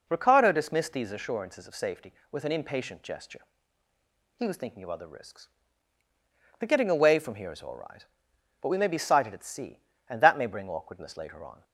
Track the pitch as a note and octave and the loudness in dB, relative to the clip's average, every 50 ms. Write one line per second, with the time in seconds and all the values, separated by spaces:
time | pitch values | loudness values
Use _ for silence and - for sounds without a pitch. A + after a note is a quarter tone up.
0 | _ _ E3 E3+ - B3+ C4 C#4+ B3 G#3 E3+ D3+ D3 - E3 D#3+ D#3+ - - C3+ | _ _ -4 2 6 8 8 8 8 6 4 2 0 0 -2 -2 -2 -2 -6 -6
1 | A#2 G2 G2+ G2+ - - B2 G#2 F#2+ F#2 - - F2 - - - - G2+ F2 - | -6 -6 -6 -8 -6 -4 -4 -4 -6 -8 -12 -18 -18 -16 -8 -6 -6 -6 -6 -8
2 | - F#2+ _ _ _ _ - C#3+ C#3+ D3 D#3 D#3+ C#3 - C#3 C3 A#2+ - F#2+ D#2+ | -14 -20 _ _ _ _ -10 -6 -4 -2 -4 -4 -4 -4 -6 -6 -6 -6 -14 -14
3 | - - E2 - - - - - _ _ _ _ _ _ _ _ _ _ _ _ | -10 -12 -10 -10 -12 -18 -20 -20 _ _ _ _ _ _ _ _ _ _ _ _
4 | _ _ _ _ _ _ _ _ B3 G#3 F3+ - C3 A2+ - G2+ F#2 F2 E2+ D#2+ | _ _ _ _ _ _ _ _ -6 -6 -4 -6 -10 -12 -10 -12 -10 -10 -8 -10
5 | F2 D#2+ - - - - - - - _ _ _ _ _ _ _ _ _ _ _ | -10 -16 -18 -20 -20 -20 -20 -20 -20 _ _ _ _ _ _ _ _ _ _ _
6 | _ _ _ _ _ _ _ _ _ _ _ _ A#3 A3 D4+ C4+ B3 G3 F3 D3 | _ _ _ _ _ _ _ _ _ _ _ _ 0 2 2 2 4 2 4 6
7 | D3+ D3+ D#3 D#3 D3+ C3 A2 G2+ G2 F2 D#2 - - C2 B1 A#1+ - - - - | 8 6 6 6 2 -6 -10 -10 -10 -12 -12 -12 -12 -14 -14 -14 -16 -18 -20 -20
8 | - _ _ _ _ _ _ _ _ _ _ _ - C#3 F3+ F#3+ G#3 G3 E3 D#3 | -20 _ _ _ _ _ _ _ _ _ _ _ -4 -4 0 0 0 0 0 -4
9 | - - D#3+ C#3+ B2+ G#2+ G2 - - - - - B2+ D#2 - _ _ _ _ _ | 0 4 4 4 4 2 -8 -14 -14 -14 -12 -12 -12 -12 -14 _ _ _ _ _
10 | _ _ B2 A2+ C#3 D#3+ - C#3+ B2+ G#2+ F#2 G#2 G2 F#2+ E2+ D#2+ - - G2+ F2 | _ _ 2 6 6 6 6 6 -4 -6 -6 -8 -8 -8 -8 -10 -10 -12 -16 -16
11 | D#2+ - - E2 D#2+ D2 - D#2 D2+ C2 A1 - _ _ | -16 -16 -12 -12 -14 -14 -14 -16 -16 -18 -18 -20 _ _